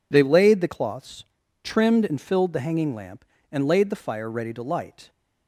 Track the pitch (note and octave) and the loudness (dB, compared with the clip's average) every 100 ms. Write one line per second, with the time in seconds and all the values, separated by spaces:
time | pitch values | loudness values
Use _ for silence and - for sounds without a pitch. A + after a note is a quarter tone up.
0 | _ C#3+ C3+ E3 G#3 G#3 F3 - A#2 A#2+ | _ 4 6 6 6 4 0 -4 -6 -8
1 | - - - _ _ _ - A3 A3+ A3+ | -16 -20 -20 _ _ _ -4 0 2 2
2 | G#3+ C#3 - F#3+ F#3 D#3 C3 E3 D#3 A2 | 0 -6 -4 -2 -2 -4 -4 -4 -4 -6
3 | F#2 G2 _ _ _ D3 C#3 F#3 G3+ G#3 | -12 -18 _ _ _ -4 0 0 0 -4
4 | - A2 A2+ A2+ A2+ A#2 A#2+ E3 F#2 _ | -8 -8 -6 -6 -8 -10 -6 -8 -8 _
5 | - _ _ _ | -20 _ _ _